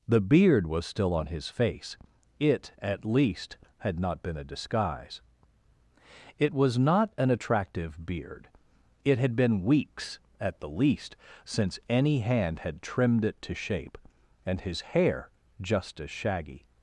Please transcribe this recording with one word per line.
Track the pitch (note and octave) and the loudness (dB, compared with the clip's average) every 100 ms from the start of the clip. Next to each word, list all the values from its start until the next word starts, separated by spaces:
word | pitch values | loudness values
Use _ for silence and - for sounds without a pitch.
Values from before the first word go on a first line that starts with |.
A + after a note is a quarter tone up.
| - | 4
The | A2+ | 2
beard | G2 D#3 G3 B2 E2 | 6 8 8 6 4
was | D#2+ | -2
still | - - F#2+ | -2 -2 0
on | E2+ D#2 | 0 -2
his | D#2+ - | -6 -8
face; | - A#2 D#2+ - - - _ _ _ | -2 -2 -2 -14 -16 -20 _ _ _
it, | D3 A#2+ - - | 0 0 -4 -10
at | G#2 G2 | -6 -4
least, | G#2+ B2 C3 F2 - - - _ | 0 2 2 0 -12 -18 -20 _
had | A2 F2 | -4 -2
not | F2+ E2 | -4 -4
been | F#2 D#2 | -6 -8
a | |
disguise. | C#2+ C#2+ - A2+ F#2+ C2 - - _ _ _ _ _ _ _ _ - - - _ | -10 -12 -4 -2 -2 -4 -12 -20 _ _ _ _ _ _ _ _ -20 -20 -20 _
It | D3 | 0
was | C3+ C3+ A#2+ | 2 2 4
not | C3+ F#3 A3 - | 4 4 2 0
an | C3 | 0
attractive | A#2+ - A2+ F#2+ F#2 E2 D#2 E2 | 0 2 0 0 -6 -6 -8 -6
beard. | F2 C2+ - - _ _ _ _ _ | -6 -6 -16 -20 _ _ _ _ _
It | C#3 B2+ | 0 2
had | B2+ | 2
been | A#2 B2 G#2 | 2 2 2
weeks, | F#2 C#3+ - - - - _ _ | 4 2 2 -12 -14 -16 _ _
at | G2+ - | -6 -6
the | D2+ | -10
least, | D2+ C#3+ G#2 - - - - | 0 2 2 -4 -20 -20 -20
since | - - F#2+ - - | -6 -2 -2 -2 -2
any | A#2+ D3 C#3+ | 2 2 2
hand | G#2+ B2 F2 E2 | 0 0 0 -4
had | F2+ D#2 | -8 -8
trimmed | - - B2 A#2 | -6 0 4 4
it | G#2+ - | 0 -4
to | - | -10
shape | F2 - D2+ - - - _ _ _ - | -10 -6 -6 -6 -18 -20 _ _ _ -6
and | F#2 | -4
his | F#3+ E3 | -4 -8
hair | - F3 E3+ D#2 - _ _ - | -2 2 2 0 -10 _ _ -14
just | F#2+ G#2 - - | -2 -2 -2 -14
as | D2 | -14
shaggy. | - A2 F#2 D2 C2+ _ _ | -6 -4 -4 -6 -16 _ _